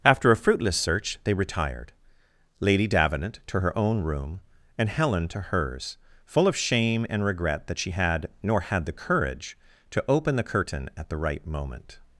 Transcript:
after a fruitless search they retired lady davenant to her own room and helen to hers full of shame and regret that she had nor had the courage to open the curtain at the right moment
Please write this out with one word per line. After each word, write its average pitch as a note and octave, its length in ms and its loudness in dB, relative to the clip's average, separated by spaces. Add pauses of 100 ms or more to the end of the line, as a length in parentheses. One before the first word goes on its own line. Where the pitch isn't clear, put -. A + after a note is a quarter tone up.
after C3 280 6
a A2+ 40 8
fruitless C#3+ 420 2
search - 460 -2
they G#2 100 2
retired D2 580 -4 (680)
lady G2 260 4
davenant D#2 600 0
to F#2+ 120 -2
her F2+ 180 0
own A2 240 2
room D#2 400 -4 (380)
and A2 100 2
helen G#2 400 0
to G2+ 120 -8
hers C#2+ 560 -4 (280)
full E3+ 220 2
of F#3+ 80 4
shame A2+ 560 2
and G#2 140 0
regret E2+ 420 0
that E2+ 120 -6
she - 120 -6
had E2+ 400 0 (160)
nor G#2 160 2
had F#2 240 -2
the D#2+ 80 -4
courage D#2 680 -4 (340)
to - 140 0
open D3 300 2
the A#2 80 0
curtain D2+ 540 -4
at D#2+ 100 -8
the D#2+ 80 -4
right D2+ 300 -2
moment C#2+ 540 -8 (200)